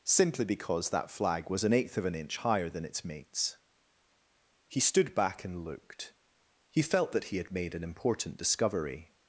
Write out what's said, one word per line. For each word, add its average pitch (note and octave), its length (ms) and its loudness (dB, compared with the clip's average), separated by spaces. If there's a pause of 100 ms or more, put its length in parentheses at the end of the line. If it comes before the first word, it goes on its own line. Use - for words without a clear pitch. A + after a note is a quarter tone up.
Simply E3+ 420 4
because F#2 440 0
that - 220 -2
flag E2+ 380 0
was F#2+ 140 0
an A2 100 6
eighth - 240 2
of G2 80 -2
an F2+ 100 0
inch D#2 220 -6
higher G2 340 0
than E2 160 -6
its - 180 -10
mates. - 540 -6 (1080)
He - 140 -2
stood E3 340 2
back G2 300 0
and F2 200 -8
looked. - 500 -12 (560)
He D#3+ 120 4
felt F3+ 300 2
that G#2 140 0
he G2 120 -4
had F2 140 -6
made F2 220 -2
an E2+ 100 -6
important E2+ 540 -2
discovery. E2 760 -2 (140)